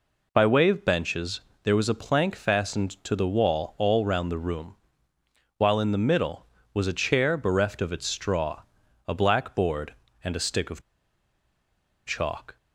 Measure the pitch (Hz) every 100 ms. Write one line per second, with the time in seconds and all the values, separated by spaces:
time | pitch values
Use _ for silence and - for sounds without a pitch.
0 | _ _ _ 110 110 131 175 190 - 87
1 | 80 85 87 - _ _ - 104 107 110
2 | - 143 180 - - 101 101 107 95 -
3 | - 101 92 107 101 78 87 - 104 113
4 | 101 90 87 85 85 82 82 - _ _
5 | _ _ _ _ _ _ 104 107 107 101
6 | 113 175 78 85 _ _ _ 104 95 90
7 | - 135 135 165 104 92 101 - 87 85
8 | - - - 90 78 - - _ _ _
9 | - 92 98 113 - - 90 76 76 -
10 | _ _ 92 82 - - 85 82 _ _
11 | _ _ _ _ _ _ _ _ _ _
12 | - - 78 50 - - _